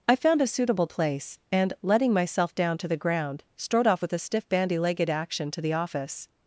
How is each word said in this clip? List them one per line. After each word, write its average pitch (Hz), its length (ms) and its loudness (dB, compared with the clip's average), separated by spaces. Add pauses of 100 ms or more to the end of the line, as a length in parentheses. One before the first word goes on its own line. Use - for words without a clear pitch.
I 247 80 6
found 320 260 2
a 262 60 2
suitable 226 400 0
place - 520 -4 (140)
and, 190 300 2
letting 226 320 4
myself 175 420 0
down 170 220 0
to 170 100 -6
the 160 100 0
ground, 156 460 -4 (120)
strode 233 320 2
off 185 140 2
with 175 140 -4
a 175 40 -2
stiff - 300 -4
bandy 180 300 0
legged 170 320 0
action 151 420 -4
to 160 100 -8
the 156 120 0
office. 156 540 -4 (180)